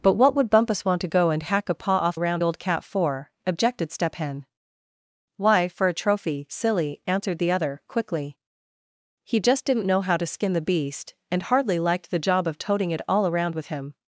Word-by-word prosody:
"But 195 Hz, -, +6 dB
what 265 Hz, +6 st, +6 dB
would 275 Hz, -5 st, +2 dB
Bumpus 220 Hz, -3 st, +4 dB
want 180 Hz, -3 st, +1 dB
to 180 Hz, -, -2 dB
go 175 Hz, 0 st, +3 dB
and 155 Hz, 0 st, -1 dB
hack 200 Hz, +4 st, -1 dB
a 175 Hz, -, +1 dB
paw 190 Hz, +2 st, +1 dB
off 170 Hz, -1 st, 0 dB
around 170 Hz, +1 st, -1 dB
old 170 Hz, -1 st, 0 dB
cat 175 Hz, -3 st, -1 dB
for?" 145 Hz, -8 st, -2 dB, 0.2 s
objected 180 Hz, -3 st, 0 dB
Step 165 Hz, -2 st, -2 dB
Hen. 140 Hz, -4 st, -6 dB, 0.9 s
"Why, 200 Hz, -3 st, +4 dB
for 185 Hz, +1 st, 0 dB
a 180 Hz, -, 0 dB
trophy, 165 Hz, -7 st, -1 dB
silly," 170 Hz, -8 st, -1 dB
answered 185 Hz, -2 st, -1 dB
the' 175 Hz, 0 st, +1 dB
other, 155 Hz, -6 st, -1 dB
quickly. 155 Hz, -, -4 dB, 0.9 s
"He 225 Hz, -, 0 dB
just 250 Hz, +6 st, +3 dB
didn't 230 Hz, -8 st, +1 dB
know 190 Hz, +1 st, +3 dB
how 180 Hz, -3 st, +1 dB
to 170 Hz, -, -3 dB
skin 195 Hz, +3 st, -2 dB
the 170 Hz, -2 st, 0 dB
beast, 155 Hz, -5 st, -3 dB, 0.2 s
and 180 Hz, 0 st, 0 dB
hardly 245 Hz, -9 st, +2 dB
liked 175 Hz, +1 st, -1 dB
the 175 Hz, -, +1 dB
job 185 Hz, +2 st, +2 dB
of 155 Hz, -2 st, -4 dB
toting 200 Hz, -4 st, -1 dB
it 160 Hz, -, -3 dB
all 200 Hz, 0 st, +3 dB
around 170 Hz, -1 st, -1 dB
with 160 Hz, -, -6 dB
him. 145 Hz, -2 st, -8 dB
175 Hz, 210 wpm, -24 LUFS, 165-200 Hz, 0.9 s, But